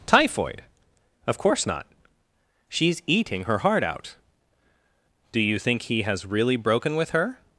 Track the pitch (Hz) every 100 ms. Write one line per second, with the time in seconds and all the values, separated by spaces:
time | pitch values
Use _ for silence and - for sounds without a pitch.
0 | - 240 302 - 71 - - _ _ _
1 | _ _ - 120 190 262 101 76 - _
2 | _ _ _ _ _ _ _ - 165 165
3 | - 190 220 92 92 104 190 208 87 73
4 | - - _ _ _ _ _ _ _ _
5 | _ _ _ 117 107 107 - 120 - 113
6 | 107 95 98 104 120 127 110 113 156 156
7 | 160 160 202 262 _